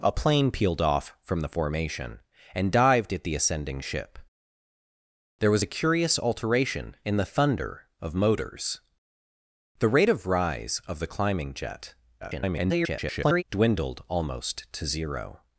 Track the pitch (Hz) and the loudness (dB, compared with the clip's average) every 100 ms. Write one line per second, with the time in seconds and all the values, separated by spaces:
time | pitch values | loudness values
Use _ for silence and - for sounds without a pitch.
0 | 101 - 156 147 135 - 98 82 80 71 | 2 2 2 4 2 2 2 4 2 2
1 | - - - 87 76 85 76 78 80 - | -2 -18 -4 -2 -2 0 0 0 -4 -6
2 | 62 55 _ _ - 101 98 117 131 123 | -10 -12 _ _ -10 -2 2 4 6 4
3 | 104 87 87 73 - 80 69 67 - 67 | 2 -4 -2 0 0 0 -4 -6 -6 -6
4 | 50 - - _ _ _ _ _ _ _ | -6 -16 -20 _ _ _ _ _ _ _
5 | _ _ _ _ 107 104 98 - 160 165 | _ _ _ _ 2 4 0 -2 0 2
6 | 170 - 120 110 110 123 135 - 110 - | 0 0 0 -2 0 2 2 -4 -8 -8
7 | 107 104 92 - 147 117 50 - _ _ | 0 0 2 2 2 2 -4 -10 _ _
8 | 82 85 104 110 - - - - _ _ | -4 2 2 2 -2 -8 -8 -8 _ _
9 | _ _ _ _ _ _ _ _ 113 135 | _ _ _ _ _ _ _ _ 2 4
10 | 208 160 92 90 87 62 57 - - 80 | 4 2 0 0 0 -4 -6 -8 -8 -6
11 | 82 - 101 95 69 67 57 - - _ | -6 -2 0 0 -4 -8 -10 -10 -16 _
12 | _ _ - - 95 85 92 170 170 - | _ _ -10 -4 -2 0 0 0 0 -2
13 | - - 85 175 - 98 117 101 67 64 | -4 -2 0 0 -2 2 2 2 -2 -6
14 | - 87 78 64 - - - - 78 76 | -4 -2 -2 -4 -8 -10 -12 -8 -6 -4
15 | 78 65 50 - _ | -4 -6 -8 -16 _